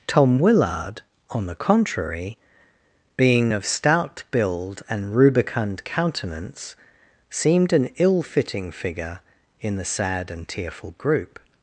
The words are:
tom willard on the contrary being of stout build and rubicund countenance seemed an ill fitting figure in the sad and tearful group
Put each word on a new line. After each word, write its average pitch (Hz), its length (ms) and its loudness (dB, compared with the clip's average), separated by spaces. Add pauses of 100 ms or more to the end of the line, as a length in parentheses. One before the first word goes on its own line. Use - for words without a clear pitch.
tom 131 320 6
willard 104 600 2 (280)
on 107 160 -4
the 87 100 -6
contrary 95 800 -2 (800)
being 120 360 4
of 104 140 -2
stout 160 680 0
build 95 580 -2
and 101 260 -4
rubicund 120 680 2
countenance - 920 -6 (540)
seemed 180 440 2
an 135 240 2
ill 180 260 2
fitting 95 480 -4
figure 85 480 -8 (420)
in 101 160 -4
the 92 80 -6
sad 92 460 -4
and 85 160 -10
tearful 87 500 -10
group 135 420 -2 (240)